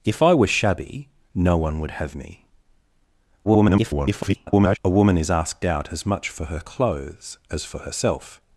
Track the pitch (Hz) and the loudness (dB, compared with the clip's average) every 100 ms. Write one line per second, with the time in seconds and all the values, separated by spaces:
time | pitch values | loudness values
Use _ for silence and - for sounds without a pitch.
0 | - - 160 165 98 - 107 87 - 139 | -4 2 4 6 4 2 0 -2 -6 -14
1 | 143 _ _ - 90 85 80 78 78 - | -16 _ _ 0 2 2 0 -4 -8 -8
2 | 76 73 82 85 _ _ _ _ _ _ | -8 -10 -16 -20 _ _ _ _ _ _
3 | _ _ _ _ 104 107 104 98 110 73 | _ _ _ _ 2 6 6 4 2 0
4 | 69 - - 98 - 101 98 95 95 95 | -2 -4 -4 -4 0 4 4 2 2 4
5 | 101 87 80 85 80 - 90 76 - 80 | 4 2 2 0 -2 -4 -2 -2 -6 -8
6 | 98 98 - - 78 78 - - 123 76 | -4 -4 -6 -10 -10 -10 -10 -4 -2 -2
7 | 69 85 - - _ 78 - - - - | -8 -14 -20 -20 _ -10 -8 -12 -12 -4
8 | 117 82 - - _ | -2 -2 -8 -20 _